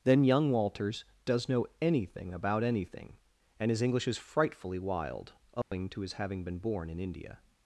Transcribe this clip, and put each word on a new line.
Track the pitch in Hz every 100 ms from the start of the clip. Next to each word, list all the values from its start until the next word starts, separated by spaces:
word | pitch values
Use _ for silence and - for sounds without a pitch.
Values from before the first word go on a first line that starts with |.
Then | 131 135
young | 131 131 151
Walters | 117 104 - 101 110 - _
does | - 120 120
know | 123 - _
anything | 165 151 92 - 90
about | 87 98 107
anything, | 120 113 90 - - - _ _ _ _
and | 110
his | 110
English | 123 123 127
is | 110
frightfully | - - 156 - 92 92
wild, | 95 90 73 57 - - _
owing | - - 92 95
to | -
his | 95
having | - 98 95
been | 90 90
born | 110 104 82
in | 82
India. | 92 - - - _ _